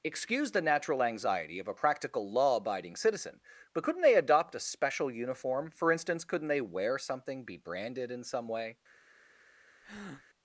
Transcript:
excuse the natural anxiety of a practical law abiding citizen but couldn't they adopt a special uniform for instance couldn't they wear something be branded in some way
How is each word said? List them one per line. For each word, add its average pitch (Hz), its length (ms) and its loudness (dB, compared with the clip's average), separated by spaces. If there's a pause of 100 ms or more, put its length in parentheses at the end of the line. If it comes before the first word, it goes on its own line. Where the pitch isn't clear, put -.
excuse 233 480 -2
the 190 120 2
natural 147 400 4
anxiety 95 560 0
of 95 80 -8
a 101 80 -6
practical 127 580 0
law 127 240 4
abiding 95 400 -4
citizen - 460 -2 (320)
but 160 120 -2
couldn't 349 200 -2
they 269 120 8
adopt 151 400 6
a 113 40 -8
special - 520 -2
uniform 127 600 -4
for 165 200 2
instance 165 320 0
couldn't 156 260 -4
they 143 120 2
wear 104 380 -2
something 131 460 -8
be 95 120 -12
branded 117 540 -6
in 123 120 -8
some 117 240 -6
way 113 320 -4 (1700)